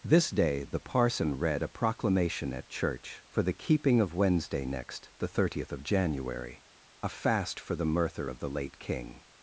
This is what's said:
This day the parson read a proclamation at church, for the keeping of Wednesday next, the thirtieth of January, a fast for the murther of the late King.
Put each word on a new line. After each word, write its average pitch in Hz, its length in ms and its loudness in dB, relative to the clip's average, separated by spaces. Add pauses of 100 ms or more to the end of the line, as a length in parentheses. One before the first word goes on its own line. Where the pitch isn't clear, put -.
This 160 280 4
day 76 320 2
the 78 160 -4
parson 101 580 0
read 73 240 0
a 78 60 -2
proclamation 95 840 0
at 65 160 -10
church, - 600 -6
for - 140 0
the 87 100 2
keeping 135 480 4
of 85 140 0
Wednesday 87 500 2
next, 65 540 -8
the 90 80 -2
thirtieth 85 440 -2
of 69 120 -8
January, 65 800 -2 (400)
a 98 60 -2
fast 110 500 -2
for - 160 -4
the 80 100 -2
murther 80 460 0
of 65 100 -10
the 69 100 -6
late 69 300 -6
King. 62 460 -8 (180)